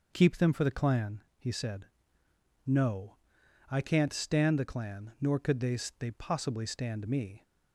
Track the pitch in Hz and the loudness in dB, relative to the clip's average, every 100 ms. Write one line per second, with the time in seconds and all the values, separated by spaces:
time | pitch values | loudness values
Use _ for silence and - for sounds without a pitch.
0 | _ - 175 - 170 - 143 - 143 127 | _ 6 6 8 2 4 0 2 2 2
1 | 104 104 _ _ 123 - 117 98 - _ | -2 -8 _ _ -6 -6 -6 -8 -14 _
2 | _ _ _ _ _ _ - 139 131 98 | _ _ _ _ _ _ 0 2 2 -2
3 | 95 _ _ _ _ _ - 131 - 160 | -10 _ _ _ _ _ -6 -4 0 2
4 | 147 - - 156 151 151 131 123 107 98 | 2 -2 -2 2 2 2 -2 -6 -8 -10
5 | 110 - 143 143 - 131 123 120 - _ | -14 -4 0 0 0 0 0 -2 -6 _
6 | 120 - - 165 - 113 110 - 120 107 | -10 -10 -4 -2 -2 -4 -6 -6 -6 -6
7 | 107 139 101 98 _ _ _ | -2 -4 -4 -12 _ _ _